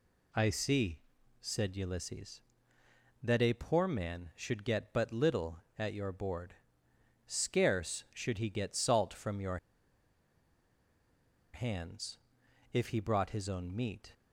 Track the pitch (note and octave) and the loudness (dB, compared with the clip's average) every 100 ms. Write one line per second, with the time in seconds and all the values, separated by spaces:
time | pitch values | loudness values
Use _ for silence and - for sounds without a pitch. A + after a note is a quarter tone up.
0 | _ _ _ - A2 - - C#3 G2+ D#2 | _ _ _ 2 2 2 2 2 2 -2
1 | - _ _ _ - - G2+ F#2+ F#2 F2+ | -16 _ _ _ -6 -2 -2 -2 -2 -4
2 | - G#2 G2+ - _ _ _ _ _ _ | -4 -10 -12 -18 _ _ _ _ _ _
3 | _ _ G#2+ A#2 A#2+ A#2 - D#3+ F#3+ B2 | _ _ 2 6 6 4 2 2 4 0
4 | E2+ F2 E2+ - - A2 G#2 G#2 G#2 A#2+ | -2 -4 -10 -12 -6 -4 0 0 2 0
5 | A2 A2+ D#3 A#2 E2 E2 _ - G#2+ G2+ | 0 2 2 2 -2 -8 _ -4 -4 -2
6 | G2 F#2+ G2 E2+ F2+ - _ _ _ _ | -6 -2 -2 -2 -6 -18 _ _ _ _
7 | _ _ - - - F#3 F3+ F#2+ D#2+ - | _ _ -8 -4 0 4 4 4 -2 -8
8 | - - - G#2+ A2 G2+ G2 - - A#2 | -10 -6 -4 -2 -2 -2 -2 0 4 4
9 | F#2 - G#2 G2+ F#2+ F2+ _ _ _ _ | 4 -4 -6 -4 -2 -4 _ _ _ _
10 | _ _ _ _ _ _ _ _ _ _ | _ _ _ _ _ _ _ _ _ _
11 | _ _ _ _ _ - B2 F#2 E2+ G2+ | _ _ _ _ _ -4 -2 -2 -6 -8
12 | - - _ _ _ _ _ B2 - A2+ | -12 -12 _ _ _ _ _ -2 0 -2
13 | G#2 G#2 F#2+ A2 G2 F#2 F2+ G2 B2 F2+ | 2 2 2 -2 -4 -4 -4 -4 -4 -6
14 | - - _ | -16 -20 _